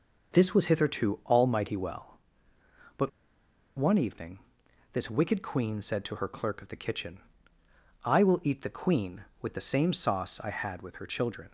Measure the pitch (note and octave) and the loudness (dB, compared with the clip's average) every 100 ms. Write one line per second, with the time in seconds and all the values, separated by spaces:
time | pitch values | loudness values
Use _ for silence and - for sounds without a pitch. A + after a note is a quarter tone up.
0 | _ _ _ - F#3 G3+ - D#3+ D3+ - | _ _ _ 4 6 2 4 2 2 2
1 | G#2+ G2+ - A#2+ B2+ A2 G2+ G2+ F2+ - | -2 -2 4 6 6 2 0 -4 -4 -8
2 | - - _ _ _ _ _ _ - - | -16 -20 _ _ _ _ _ _ -20 -4
3 | C#3 _ _ _ _ _ _ - C#3+ G#3 | -4 _ _ _ _ _ _ -2 2 4
4 | A2 - E2+ F#2+ - _ _ _ _ B2+ | 2 -4 -14 -14 -20 _ _ _ _ -6
5 | A#2 A2+ E3 G3+ - C#3 A2+ G#2+ G2+ G#2 | -2 0 2 0 0 -2 -2 -4 -4 -4
6 | - G2+ F#2+ - A2 - G2+ - - - | -4 -6 -6 -4 -4 -6 -12 -8 -6 -6
7 | F2 F#2 - _ _ _ _ _ _ _ | -8 -14 -20 _ _ _ _ _ _ _
8 | A#2+ D3 G3 F3+ D3 C3+ - - - D3+ | 0 4 4 4 0 -2 -6 -4 0 0
9 | F#2+ F#2 - _ A2+ - - C3+ E3+ - | -2 -10 -18 _ -8 -6 -2 0 0 0
10 | - G2 F2+ - G#2+ - G#2 F2+ F#2 - | 0 -2 -4 -6 -6 -6 -6 -8 -12 -14
11 | F#2+ - A#2+ G2+ F2+ | -10 -4 -4 -4 -14